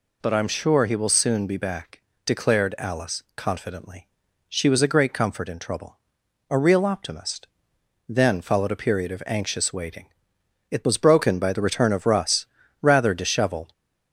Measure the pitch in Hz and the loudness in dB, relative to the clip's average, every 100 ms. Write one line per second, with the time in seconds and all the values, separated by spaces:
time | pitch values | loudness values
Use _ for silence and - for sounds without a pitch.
0 | _ _ 117 107 107 - 160 151 110 110 | _ _ -2 0 0 -2 2 2 2 0
1 | 107 - 123 110 98 98 98 87 - - | 0 2 2 0 -2 -4 -6 -6 -10 -20
2 | _ _ - 123 - 107 98 - 101 85 | _ _ -4 0 2 2 2 -4 -8 -8
3 | 87 - _ - - 90 - 87 - 90 | -8 -10 _ -8 -4 -4 -8 -12 -14 -20
4 | _ _ _ _ _ - 147 131 139 156 | _ _ _ _ _ 0 2 2 2 2
5 | 135 - 110 - 92 82 - 87 - _ | 0 0 -2 -2 -10 -10 -8 -8 -8 _
6 | _ _ _ _ _ 139 151 185 196 196 | _ _ _ _ _ 2 4 4 2 -4
7 | - 80 - - - _ _ _ _ _ | -10 -10 -10 -12 -16 _ _ _ _ _
8 | - 120 131 92 - 101 101 104 - 101 | -4 2 2 2 0 0 0 -2 -2 -2
9 | 90 92 - 107 98 - - 95 82 - | -4 -8 -6 -4 -4 -4 -4 -4 -10 -12
10 | - _ _ _ _ _ _ 135 131 - | -20 _ _ _ _ _ _ -2 0 4
11 | 160 156 127 90 95 98 98 - 117 98 | 6 6 4 0 -2 0 -2 2 2 2
12 | 117 104 90 - - _ _ _ 147 139 | 2 0 0 -4 -4 _ _ _ 4 4
13 | 117 87 92 - 101 82 82 _ _ _ | 4 0 -2 0 0 -2 -10 _ _ _
14 | _ | _